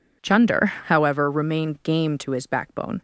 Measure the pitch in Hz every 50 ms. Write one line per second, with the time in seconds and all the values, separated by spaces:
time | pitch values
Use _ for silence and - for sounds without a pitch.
0 | _ _ _ _ - - 196 220 240 214 - - - 196 - - - - 170 156
1 | 151 147 143 143 147 143 143 151 147 156 160 160 156 156 151 - _ - 160 160
2 | 160 156 147 139 - 139 135 127 131 _ - 123 - _ _ - - - - -